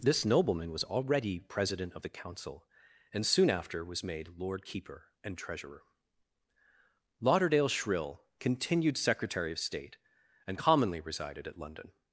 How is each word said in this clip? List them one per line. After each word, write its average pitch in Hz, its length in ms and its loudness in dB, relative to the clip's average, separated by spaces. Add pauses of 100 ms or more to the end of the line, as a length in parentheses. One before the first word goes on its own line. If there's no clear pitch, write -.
This 135 220 4
nobleman 104 460 4
was 80 120 -6
already 123 560 0
president 92 540 -2
of - 120 -12
the 85 60 -8
council; - 560 -12 (480)
and 104 140 -2
soon 185 220 6
after 85 340 -2
was 87 180 -8
made 82 360 -6
lord 92 280 -4
keeper - 440 -10 (180)
and 95 140 -8
treasurer. 73 460 -10 (1300)
Lauderdale 147 480 6
shrill 85 540 0 (180)
continued 147 600 2
secretary 95 520 0
of 82 80 -6
state, - 380 -8 (500)
and 95 120 -6
commonly 117 440 4
resided 73 460 -8
at 85 140 -10
London. 78 320 -12 (200)